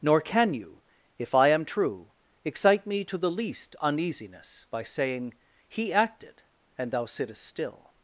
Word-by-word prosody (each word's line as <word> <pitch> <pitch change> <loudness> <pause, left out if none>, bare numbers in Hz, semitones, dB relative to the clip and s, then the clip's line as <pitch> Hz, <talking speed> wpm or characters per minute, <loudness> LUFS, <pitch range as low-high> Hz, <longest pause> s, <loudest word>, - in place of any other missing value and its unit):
Nor 150 +1 +4
can 220 +5 +2
you, - - -11 0.4
if 120 +2 -5
I 130 +2 +8
am 155 +1 +3
true, 100 - -3 0.3
excite 200 +1 +5
me 200 -1 -3
to 190 0 -6
the 180 -1 -1
least 225 +6 -1
uneasiness 150 - -2
by 115 0 -6
saying, 125 -2 -1 0.3
'He 225 -2 -4
acted 220 +2 -1 0.3
and 125 -2 -6
thou 120 -2 -2
sittest - - -1
still. - - -3
155 Hz, 155 wpm, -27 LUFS, 125-200 Hz, 0.4 s, I